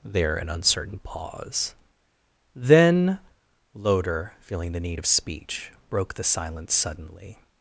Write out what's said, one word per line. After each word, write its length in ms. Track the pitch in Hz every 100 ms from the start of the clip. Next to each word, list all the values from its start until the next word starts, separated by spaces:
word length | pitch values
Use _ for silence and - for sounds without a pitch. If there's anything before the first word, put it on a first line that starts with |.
There 320 | - 98 80
an 140 | 78 82
uncertain 500 | 85 - - 101 101
pause. 720 | - - - - - - - - _ _ _ _ _ _ _
Then 640 | 123 123 156 170 175 180 190 - _ _ _ _
Loder, 600 | 107 104 95 90 82 87 -
feeling 320 | - 90 85
the 80 | 85
need 180 | 85 82
of 100 |
speech, 680 | - - - 78 - - - - _
broke 260 | 101 98
the 80 | -
silence 500 | - - 80 80 82
suddenly. 720 | - - 85 80 82 98 104 _ _